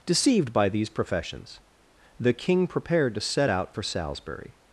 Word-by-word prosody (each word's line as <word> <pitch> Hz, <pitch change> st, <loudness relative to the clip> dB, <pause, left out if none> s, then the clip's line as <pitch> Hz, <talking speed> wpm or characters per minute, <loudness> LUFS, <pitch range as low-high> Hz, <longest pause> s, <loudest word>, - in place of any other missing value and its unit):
Deceived 175 Hz, -, +4 dB
by 105 Hz, -3 st, +3 dB
these 105 Hz, +2 st, -2 dB
professions, -, -, -6 dB, 0.6 s
the 120 Hz, +1 st, +3 dB
King 180 Hz, +9 st, +1 dB
prepared 160 Hz, -8 st, 0 dB
to 105 Hz, -, -5 dB
set 140 Hz, +5 st, +2 dB
out 90 Hz, -1 st, -2 dB
for -, -, -6 dB
Salisbury. -, -, -7 dB
125 Hz, 150 wpm, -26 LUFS, 105-175 Hz, 0.6 s, Deceived